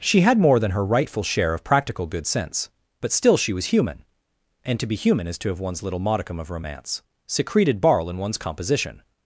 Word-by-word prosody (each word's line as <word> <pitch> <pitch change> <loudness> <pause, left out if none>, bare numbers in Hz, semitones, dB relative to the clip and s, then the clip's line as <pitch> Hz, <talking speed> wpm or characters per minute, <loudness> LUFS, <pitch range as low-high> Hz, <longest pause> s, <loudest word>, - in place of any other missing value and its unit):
She 200 -4 +5
had 245 +5 +6
more 140 - +7
than 110 -3 -1
her 100 +2 -1
rightful 110 +1 0
share 80 -3 0
of 80 - -6
practical 140 -10 +1
good 80 -1 -7
sense, - - -2 0.3
but - - -4
still - - +6
she - - 0
was 90 -1 -3
human; - - +1 0.6
and 125 -2 -2
to 130 - -3
be 110 - -2
human 225 - +1
is 85 - -6
to 105 - -4
have 95 -2 -5
one's 90 -2 -6
little 95 -2 -5
modicum 95 -3 -2
of 80 - -10
romance 80 -5 -7 0.2
secreted 205 - +2
barl 80 -2 +4
in 90 - -7
one's 100 +3 -4
composition. - - -3
95 Hz, 215 wpm, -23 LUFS, 85-120 Hz, 0.6 s, more